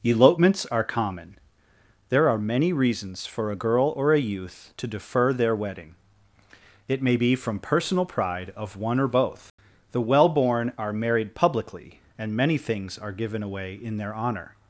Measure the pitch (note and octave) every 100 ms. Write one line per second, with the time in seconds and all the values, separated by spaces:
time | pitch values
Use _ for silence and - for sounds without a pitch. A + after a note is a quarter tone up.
0 | A#2 A#2 C3 E3+ F#3 F#3+ - A#2 G#2+ A#2
1 | G#2 F2+ E2+ G#2 _ _ _ _ _ _
2 | _ C3 D#3 A2 G#2+ B2 E3+ D#3+ B2+ A2
3 | F#2+ F#2 - - G#2+ G2+ A2+ A#2+ C#3+ C#3
4 | C#3+ D3+ A#2 G2 F2+ - - - A#2+ G#2
5 | - B2+ B2 B2+ A#2 A2 G#2 F#2 D#2 E2
6 | _ _ _ _ _ - - _ - C3
7 | C3 A#2+ A#2+ B2+ - G2+ - D#3+ - F#3
8 | F3+ - F#2+ F2 F#2 G2+ G#2+ G2 A2 B2+
9 | C3+ B2+ A2+ - - _ _ _ _ B2
10 | A2+ C#3 E3 D3+ B2+ A#2 A#2 - G#2+ G#2+
11 | A#2 A#2 G#2+ - E3+ B2+ - F2 B2+ -
12 | _ - A2 A2 D3 D#3 - G#2+ F#2+ -
13 | G#2 F#2+ A2 G#2+ G#2 G2 F#2+ G2 A2+ G#2+
14 | G2+ A2 A#2+ G2 - _